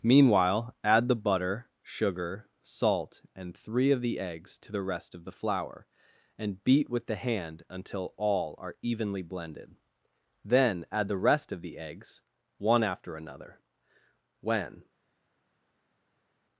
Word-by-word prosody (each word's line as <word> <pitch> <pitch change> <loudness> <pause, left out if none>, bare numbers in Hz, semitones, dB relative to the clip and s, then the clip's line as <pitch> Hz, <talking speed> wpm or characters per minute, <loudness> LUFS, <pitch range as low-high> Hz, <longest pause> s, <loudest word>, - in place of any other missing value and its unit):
Meanwhile 115 -3 +6
add 110 +3 +6
the 125 - +4
butter, 100 +1 -1 0.2
sugar, 90 +3 -3 0.2
salt - - -1
and 90 -2 -11
three 125 +5 +2
of 135 -3 +3
the 120 -1 -1
eggs 85 -1 -8
to - - -17
the 100 -2 -2
rest 95 -1 -5
of 85 -1 -16
the - - -10
flour, - - -4 0.5
and 100 -2 -5
beat 140 +3 +5
with 120 -1 -2
the 110 - -2
hand 90 -10 -4
until 95 0 -7
all 105 -2 0
are - - -10
evenly 110 -5 -2
blended; 85 -3 -10 0.7
then 110 -6 +3
add 105 -2 -1
the 100 - -1
rest 145 +9 +3
of - - -5
the - - -11
eggs, - - -12 0.4
one 115 +2 +5
after 90 -6 -3
another. 80 - -14 0.8
When - - -2
100 Hz, 135 wpm, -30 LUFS, 90-115 Hz, 0.8 s, Meanwhile